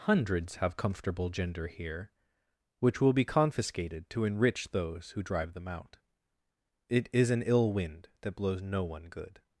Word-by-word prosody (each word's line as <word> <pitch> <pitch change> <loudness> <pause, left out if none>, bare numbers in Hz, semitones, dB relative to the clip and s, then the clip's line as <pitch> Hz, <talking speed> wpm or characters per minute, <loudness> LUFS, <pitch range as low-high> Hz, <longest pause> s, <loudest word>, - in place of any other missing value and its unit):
Hundreds 95 - +2
have 90 -1 -1
comfortable 95 -4 -2
gender 90 -2 -4
here, 85 +3 -9 0.7
which 125 0 +4
will 135 -1 +7
be 130 0 +5
confiscated 110 - 0
to 115 -2 -1
enrich 110 +4 +2
those 85 -2 -4
who 105 - -5
drive 85 -3 -3
them 90 0 -12
out. 90 -3 -10 0.9
"It 120 -1 +3
is 125 0 +6
an 120 -1 +2
ill 120 -2 +5
wind 85 -4 -4
that 105 -4 -6
blows 95 -2 -2
no 95 -1 -2
one 85 0 -9
good." - - -13
95 Hz, 165 wpm, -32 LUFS, 85-120 Hz, 0.9 s, will